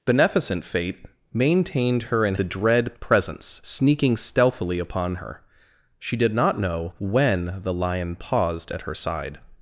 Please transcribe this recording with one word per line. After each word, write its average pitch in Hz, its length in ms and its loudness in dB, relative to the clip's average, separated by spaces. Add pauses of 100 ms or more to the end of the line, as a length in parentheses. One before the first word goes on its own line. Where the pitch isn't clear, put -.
Beneficent 127 600 2
Fate 87 400 -4 (260)
maintained 127 720 2
her 113 220 0
in 98 120 2
the 95 80 0
dread 113 560 2
presence - 640 0
sneaking 135 520 2
stealthily 90 640 2
upon 90 380 -2
her. - 260 -12 (560)
She - 160 -6
did 113 180 2
not 123 260 0
know 85 400 -4
when 98 640 0
the 92 100 -2
lion 90 420 -2
paused 85 560 -2
at - 120 -6
her 78 120 -8
side. 71 460 -6 (220)